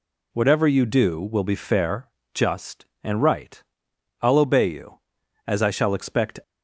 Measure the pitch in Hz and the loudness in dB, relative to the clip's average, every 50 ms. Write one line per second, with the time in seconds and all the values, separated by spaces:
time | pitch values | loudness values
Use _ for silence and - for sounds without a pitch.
0 | _ _ _ _ _ _ _ 120 117 131 151 156 160 151 139 135 127 113 113 135 | _ _ _ _ _ _ _ 0 2 2 4 4 2 2 4 2 0 2 2 2
1 | 113 90 82 80 92 107 113 104 95 98 101 - - - 120 98 87 82 95 117 | 2 2 0 -4 -8 -4 -2 -2 0 0 -4 -4 0 0 0 0 2 0 -4 -6
2 | - _ _ _ _ _ _ - 127 90 85 92 - - - _ - _ _ _ | -8 _ _ _ _ _ _ -2 -2 -2 -2 -6 -10 -18 -20 _ -20 _ _ _
3 | - 113 104 107 131 156 113 78 - - - - _ _ _ _ _ _ _ _ | -6 -4 -2 0 0 0 0 -2 -6 -18 -20 -20 _ _ _ _ _ _ _ _
4 | _ _ _ _ - 120 135 151 151 131 139 131 110 90 76 69 67 - - _ | _ _ _ _ 0 2 4 4 2 4 2 2 2 0 -2 -8 -14 -18 -20 _
5 | _ _ _ _ _ _ _ _ _ - 107 101 110 104 101 - 120 104 98 95 | _ _ _ _ _ _ _ _ _ -4 -2 0 0 -2 0 0 0 0 0 -2
6 | - - _ 123 110 - _ - - _ _ _ | -6 -4 _ -2 -2 -2 _ -20 -20 _ _ _